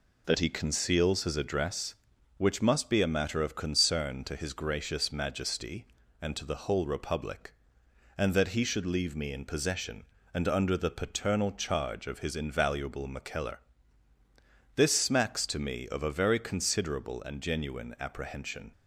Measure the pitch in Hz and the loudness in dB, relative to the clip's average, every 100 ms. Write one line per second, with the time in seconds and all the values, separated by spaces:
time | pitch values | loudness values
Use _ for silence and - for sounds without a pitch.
0 | _ _ - 82 82 - 80 - - 87 | _ _ 0 2 4 0 -2 -2 4 6
1 | 87 95 90 73 71 71 78 - - - | 6 4 0 -2 -2 -2 -2 -4 -8 -10
2 | _ _ _ _ 95 - 110 147 - 113 | _ _ _ _ 2 4 2 2 2 2
3 | 87 78 76 80 76 - 78 76 - 85 | 4 2 0 0 -2 -2 -2 2 2 2
4 | 71 65 65 80 78 - 78 76 - 73 | -2 -4 -8 -6 -6 -4 -2 -2 -2 -2
5 | - 73 69 65 65 - 60 98 - _ | -2 -2 -4 -4 -6 -6 -8 -10 -14 _
6 | _ _ 78 73 73 73 - 98 73 69 | _ _ -6 -6 -6 -6 0 0 2 -4
7 | - 80 53 - - _ _ _ _ _ | -2 -4 -4 -10 -16 _ _ _ _ _
8 | _ - 98 95 92 107 120 107 90 90 | _ 0 4 4 4 2 0 0 0 0
9 | 87 76 71 69 71 78 80 92 - 55 | 0 -2 -4 -4 -6 -2 -2 -2 -6 -10
10 | - _ _ 87 85 90 95 90 85 - | -16 _ _ 0 2 4 4 4 2 -2
11 | - - 101 104 101 98 - 82 64 55 | -6 -2 2 2 2 -2 -2 0 0 -4
12 | - - 80 82 76 73 73 71 69 67 | -8 -4 -4 -2 -2 2 2 2 -4 -6
13 | 69 65 - 82 65 - _ _ _ _ | -6 -8 -6 -4 -4 -8 _ _ _ _
14 | _ _ _ _ _ _ _ - 151 - | _ _ _ _ _ _ _ 4 6 6
15 | - 135 110 - - 76 71 60 62 69 | 4 2 2 -2 -2 -2 -2 -4 -4 -2
16 | 76 73 98 113 - 92 - - 87 69 | -2 2 4 4 0 -2 0 0 0 -4
17 | 62 62 - 71 82 80 71 62 58 58 | -4 -8 -8 -6 -2 0 -2 -6 -10 -8
18 | 67 - - 71 - - - - | -8 -8 -8 -8 -10 -10 -14 -18